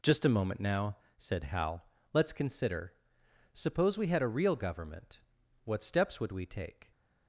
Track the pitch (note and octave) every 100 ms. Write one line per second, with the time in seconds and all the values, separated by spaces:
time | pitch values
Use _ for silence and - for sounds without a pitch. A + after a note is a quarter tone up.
0 | - D3 D3 A2 F#2+ F#2 G2+ G2+ G#2 G2+
1 | _ _ - F2+ C#2+ F#2 D#2+ E2+ - _
2 | _ D#3 D#3+ - C#3 - A#2 E2+ F2+ _
3 | _ _ _ _ _ - - - F#3+ G#3
4 | G3 E3+ B2+ A#2 G3 C#3 G2 E2+ D#2+ D#2+
5 | - - _ _ _ _ - G#2+ - E3
6 | F#3+ - A2 F#2+ F#2 - E2 _ - _
7 | _ _